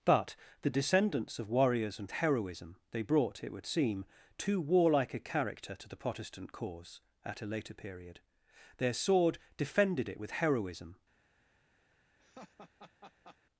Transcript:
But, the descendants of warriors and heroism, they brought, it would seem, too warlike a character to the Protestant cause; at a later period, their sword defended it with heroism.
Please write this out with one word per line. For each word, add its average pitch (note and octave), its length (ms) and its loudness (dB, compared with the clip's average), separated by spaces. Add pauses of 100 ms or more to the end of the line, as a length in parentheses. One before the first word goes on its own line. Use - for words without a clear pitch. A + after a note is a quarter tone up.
But, B2+ 320 4 (260)
the C#3+ 100 0
descendants C#3 680 2
of G#2 120 -6
warriors A#2+ 500 2
and G2+ 100 -6
heroism, G2 720 -2 (120)
they A#2 100 -4
brought, A#2+ 420 0
it A2+ 80 -8
would G2+ 140 -10
seem, G#2+ 400 0 (320)
too G3+ 220 0
warlike D#3 540 4
a B2+ 60 -6
character A2+ 560 -4
to - 120 -18
the G2 100 -12
Protestant A2 540 -6
cause; E2+ 500 -10 (220)
at - 180 -8
a G#2+ 100 -6
later G#2+ 220 -8
period, F2+ 480 -14 (560)
their B2 160 0
sword F3 440 4 (200)
defended D#3+ 500 2
it F#2+ 120 -10
with G#2 120 -8
heroism. F#2 720 -2 (2500)